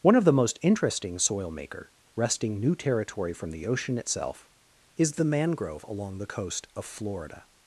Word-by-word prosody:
One 190 +7 +10
of 255 - +7
the 160 - +9
most 120 -4 +4
interesting 135 - +2
soil 95 -2 +2
maker, 80 - -11 0.2
wresting 115 -2 0
new 140 +10 +3
territory 115 - -2
from 85 -1 -9
the 80 +5 -9
ocean 125 0 -1
itself, 65 - -3 0.5
is 160 -2 +4
the 165 +1 +1
mangrove 150 - 0
along 100 -2 -8
the 100 - -6
coast - - -5
of - - -8
Florida. 100 -2 -9
115 Hz, 170 wpm, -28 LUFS, 95-150 Hz, 0.5 s, One